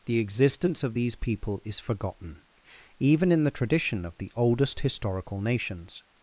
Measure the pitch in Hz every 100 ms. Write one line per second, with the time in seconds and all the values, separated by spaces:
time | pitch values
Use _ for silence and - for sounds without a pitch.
0 | - 117 104 - 135 - 180 156 131 113
1 | 120 - - 107 - 98 107 - - 107
2 | 95 - 82 76 _ _ - - - -
3 | 131 156 180 165 147 - 113 160 - 107
4 | 85 - 95 - 120 120 139 - 131 -
5 | 104 95 - 98 107 120 - 90 87 -
6 | _ _